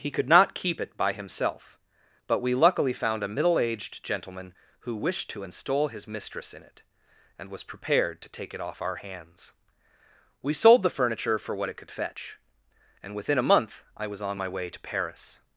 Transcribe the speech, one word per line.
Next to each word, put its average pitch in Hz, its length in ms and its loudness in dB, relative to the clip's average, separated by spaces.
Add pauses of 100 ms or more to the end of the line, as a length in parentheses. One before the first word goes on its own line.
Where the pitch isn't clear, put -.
He 147 80 -4
could 135 180 0
not 180 280 8
keep - 260 -4
it - 160 -8
by 101 160 2
himself, 98 640 -4 (480)
but 113 140 2
we 123 160 2
luckily 151 360 4
found 110 300 -2
a 101 60 -2
middle 156 320 2
aged 117 440 -4
gentleman 92 520 -8 (240)
who 120 160 -6
wished 117 340 -4
to 101 140 -8
install 135 460 -2
his 110 180 -8
mistress - 480 -8
in 80 80 -16
it, - 220 -20 (540)
and 98 120 -12
was 95 200 -12
prepared 101 520 0
to - 80 -16
take - 240 -10
it 92 80 -8
off 87 180 -8
our 90 160 -4
hands. 87 600 -14 (840)
We 143 120 -2
sold 226 300 8
the - 160 0
furniture 117 380 0
for - 160 -6
what 98 160 -2
it - 80 -10
could - 140 -18
fetch, - 480 -8 (640)
and 101 100 -10
within 131 260 0
a 127 100 0
month 147 340 4 (140)
I 107 100 -4
was 101 160 -6
on 98 160 -4
my 95 100 -4
way 92 220 -4
to - 120 -14
Paris. - 580 -6 (160)